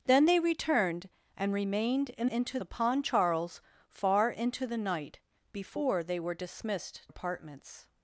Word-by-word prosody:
Then 265 Hz, +3 st, +8 dB
they 350 Hz, +1 st, +7 dB
returned 225 Hz, -, +1 dB, 0.3 s
and 200 Hz, +1 st, 0 dB
remained 220 Hz, +7 st, 0 dB
in 245 Hz, 0 st, -1 dB
into 250 Hz, +1 st, 0 dB
upon 245 Hz, +4 st, 0 dB
Charles 170 Hz, -7 st, +1 dB, 0.3 s
far 205 Hz, +4 st, +3 dB
into 245 Hz, +3 st, -2 dB
the 235 Hz, -1 st, -4 dB
night 180 Hz, -9 st, -3 dB, 0.3 s
before 200 Hz, -, -1 dB
they 175 Hz, +1 st, -3 dB
were 175 Hz, +1 st, -3 dB
dismissed 185 Hz, +2 st, -6 dB
apartments. 165 Hz, -6 st, -9 dB
205 Hz, 135 wpm, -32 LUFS, 180-250 Hz, 0.3 s, Then